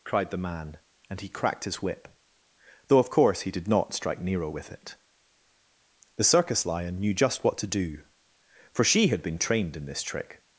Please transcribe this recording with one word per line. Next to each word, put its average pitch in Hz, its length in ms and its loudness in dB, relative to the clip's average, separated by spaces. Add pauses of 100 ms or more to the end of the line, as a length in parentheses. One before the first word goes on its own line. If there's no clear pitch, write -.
cried 98 280 -2
the 92 60 -4
man, 82 400 -6 (320)
and 95 120 -10
he 101 80 -10
cracked - 360 -4
his 95 160 -6
whip, - 260 -6 (800)
though 135 120 8
of 123 100 2
course 117 320 4
he 95 100 -4
did 87 160 -4
not 104 260 2
strike - 280 -4
Nero 90 280 -2
with 76 240 -10
it. - 240 -18 (1200)
The 110 80 0
circus - 420 2
lion 87 340 -4
knew 104 140 0
just 127 300 2
what 110 160 2
to 101 80 -6
do, 90 360 -4 (680)
for 160 120 2
she 214 240 4
had 95 140 0
been 82 160 -6
trained 95 380 -2
in 73 100 -8
this 69 160 -8
trick. - 400 -10 (160)